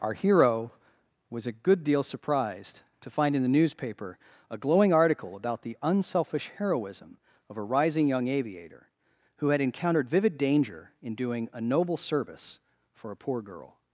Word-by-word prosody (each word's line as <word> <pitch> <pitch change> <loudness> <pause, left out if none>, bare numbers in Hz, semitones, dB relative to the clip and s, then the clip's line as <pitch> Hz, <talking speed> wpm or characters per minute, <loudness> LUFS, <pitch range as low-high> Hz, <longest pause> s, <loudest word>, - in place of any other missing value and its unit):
Our 110 - -2
hero 120 - +4 0.6
was 120 0 -9
a 120 - -4
good 165 - +2
deal 145 -1 +3
surprised - - -4 0.2
to - - -14
find 145 -1 +1
in 135 - +1
the 125 - +1
newspaper 130 - 0 0.3
a - - -8
glowing 180 +6 +4
article 160 -9 +3
about 115 +3 -5
the 115 -1 -10
unselfish 165 -4 -1
heroism 125 - -4 0.3
of 105 - -15
a - - -5
rising 150 +6 +2
young 130 -2 0
aviator, 110 - -5 0.5
who 145 - 0
had 145 0 +3
encountered 150 +2 0
vivid 185 - +2
danger 140 -4 0
in 115 -4 -8
doing 120 -2 -4
a 120 - -12
noble 160 +8 0
service 145 -6 -5 0.3
for 110 - -13
a - - -13
poor 125 -4 -5
girl. 100 -2 -18
135 Hz, 165 wpm, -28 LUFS, 115-160 Hz, 0.6 s, hero